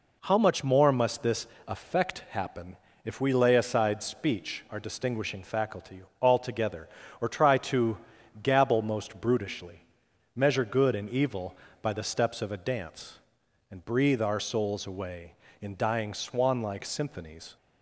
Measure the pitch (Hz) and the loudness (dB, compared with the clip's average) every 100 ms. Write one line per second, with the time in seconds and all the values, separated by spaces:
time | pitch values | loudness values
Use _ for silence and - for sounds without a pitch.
0 | _ _ - 202 208 - 135 135 147 131 | _ _ 2 4 4 2 4 6 6 6
1 | 117 - 120 110 - - - 110 - 175 | 0 0 0 -2 -6 -18 -12 -12 -2 -2
2 | 180 - - 107 92 - 90 90 _ _ | 0 -4 -8 -6 -4 -8 -14 -18 _ _
3 | 110 - 135 131 123 123 113 120 107 107 | -12 -2 2 6 6 6 4 2 2 0
4 | - - 160 104 - - - 107 110 - | -6 -4 -2 -2 -6 -12 -10 -10 -10 -6
5 | 127 113 101 98 92 110 - 92 - 92 | -4 -4 -6 -10 -6 -4 -4 -8 -16 -20
6 | 92 _ 127 123 123 110 107 82 82 - | -20 _ 2 4 0 -4 -4 -4 -16 -20
7 | - - 117 - 151 135 - 131 117 107 | -20 -6 -6 4 4 4 2 0 0 -2
8 | - - - 110 135 135 131 113 110 110 | -12 -20 -20 -6 2 4 4 2 2 -4
9 | - - 113 123 98 - 87 85 _ _ | -6 -6 0 0 -2 -10 -14 -20 _ _
10 | _ _ _ 120 143 131 113 131 135 107 | _ _ _ 0 2 2 0 2 2 2
11 | 101 127 143 95 90 - - _ 110 104 | -2 -2 -2 -2 -8 -12 -20 _ -4 -4
12 | 101 - 117 - 104 101 107 123 80 - | -4 0 0 0 -8 -6 -4 -6 -8 -14
13 | - - _ _ _ _ _ 95 95 120 | -20 -20 _ _ _ _ _ -16 -4 2
14 | 143 127 107 104 - 113 104 101 - 95 | 2 2 0 -2 -2 -2 -2 -4 -6 -8
15 | 92 87 85 _ - _ 101 92 110 117 | -8 -10 -16 _ -20 _ -12 -2 -2 0
16 | 104 104 - 120 127 127 107 101 - - | -4 -8 -6 0 2 2 -2 -6 -8 -6
17 | 147 - 78 80 - - _ _ | -6 -6 -14 -16 -18 -20 _ _